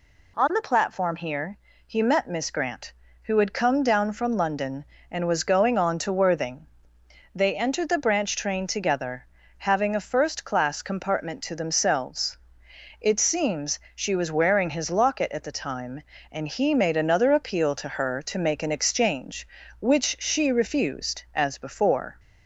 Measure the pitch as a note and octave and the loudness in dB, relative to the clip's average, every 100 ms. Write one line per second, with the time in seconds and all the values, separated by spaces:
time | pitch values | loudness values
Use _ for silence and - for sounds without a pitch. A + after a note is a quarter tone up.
0 | _ _ _ - C#4 G4 - A#3+ - - | _ _ _ 0 2 2 2 2 2 -2
1 | F3 E3 E3 D3 E3 G3+ _ - _ A3 | -4 -2 -4 -4 -6 -10 _ -20 _ 0
2 | A3+ D4+ - E3+ - - C3 - - - | 2 2 0 -6 -4 -4 -4 -6 -16 -20
3 | - - - A3 G3+ - A#3+ C#4 B3+ G#3 | -20 -16 0 2 2 2 2 2 2 2
4 | G#3 G#3 A#3+ A3 D#3+ D3 C3+ C3+ - - | 2 -2 -2 0 0 -2 -4 -6 -12 -20
5 | - F3 E3+ E3 - F#3+ A3+ A#3 E3+ E3 | -10 -4 0 0 2 4 4 4 0 0
6 | - F#3+ F#3+ D#3+ B2+ C3 - - _ _ | -2 2 4 4 -2 -8 -18 -20 _ _
7 | _ - - F#3 G3 E3 A#3+ C4+ D#4+ E4+ | _ -20 -16 0 0 2 -2 -2 0 0
8 | A#3 G#3 G#3 - G3+ F#3+ F#3+ G#3+ F3 C#3 | 2 2 0 -4 -2 -2 -2 0 0 0
9 | B2+ B2+ - - - - G3 G3 G#3 G#3 | -2 -8 -14 -20 -20 -6 0 2 2 -2
10 | - B3 D#4 - - G3 D3+ - - F#3+ | 0 2 2 -2 -2 2 2 -2 -6 -6
11 | G3 G3 E3 D#3 - D#3+ D#3+ - G3 D3 | -2 -2 -2 -10 -10 -6 -4 0 2 2
12 | C3+ - - - - - - - - - | -2 -6 -8 -8 -20 -20 -20 -20 -20 -2
13 | G#3+ G#3+ - E4+ C#4 D#3+ D3 - - - | 0 2 0 0 0 0 -4 -8 -10 -8
14 | - F#3+ E3 D#3 F3 G3+ F3 D#3 D#3 F3+ | -2 0 0 2 4 4 2 -4 -2 2
15 | B3+ - E3+ D3+ - - C#3+ B2+ B2+ C3+ | 2 2 -4 -4 -8 -8 -6 -6 -8 -10
16 | - - - D#3 D3+ - C#4+ C#4+ F3+ D#3+ | -14 -20 -12 -8 -6 -2 0 4 2 2
17 | D#3+ F3 B3+ D4 - F3+ D#3 C#3+ C#3+ - | 2 4 4 2 0 0 0 0 -6 -4
18 | C3+ B2+ - - E3 D3+ D#3 D3+ - - | -2 -2 -6 -2 0 0 -4 -2 -2 2
19 | A3+ C3+ - - - - - - A3 C#4+ | 0 0 -8 -14 -16 -20 -20 -4 2 2
20 | - - - - D4 A#3+ A3 D4 E3 - | 2 -4 -4 0 2 2 2 0 -2 -2
21 | - - - D3+ C#3+ - C3+ - G3+ C3+ | -8 -8 -6 -2 -2 -4 -14 0 2 2
22 | - - - _ | -2 -14 -20 _